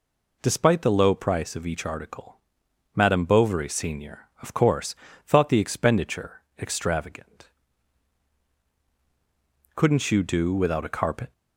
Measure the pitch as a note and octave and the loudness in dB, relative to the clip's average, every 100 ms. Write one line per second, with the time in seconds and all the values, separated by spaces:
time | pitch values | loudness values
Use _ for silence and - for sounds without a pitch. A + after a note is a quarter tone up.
0 | _ _ _ _ B2 - D#3+ F3 B2 G2+ | _ _ _ _ -4 2 2 2 2 4
1 | G2 F#2 - F2 D#2+ E2+ E2+ E2 D#2+ D#2 | 4 2 0 -2 -4 -8 -8 -6 -6 -8
2 | - - - _ _ _ _ _ _ - | -10 -16 -18 _ _ _ _ _ _ 2
3 | G2+ F#2 F2 G#2+ A2+ F2+ D2 - E2+ D2 | 2 2 4 4 4 -2 -4 -6 -6 -8
4 | D2 C#2+ _ _ - - A#2+ C#2+ - - | -12 -18 _ _ -12 0 2 0 -8 -14
5 | - - _ D3+ D3 A#2 F#2+ - A#2+ A2 | -20 -20 _ 2 4 0 0 0 2 2
6 | D#2 - - - _ - - - F2 D#2+ | -2 -8 -12 -18 _ -14 -10 -4 -2 -2
7 | - - _ _ - _ _ _ _ _ | -6 -20 _ _ -20 _ _ _ _ _
8 | _ _ _ _ _ _ _ _ _ _ | _ _ _ _ _ _ _ _ _ _
9 | _ _ _ _ _ _ _ - D#3 D3 | _ _ _ _ _ _ _ 0 2 2
10 | - G#2 F2 E2+ E2+ F#2+ F2+ D#2+ D2+ - | 2 0 2 0 0 0 0 -2 -6 -2
11 | E2 D2+ A#2+ _ _ | -2 -4 -12 _ _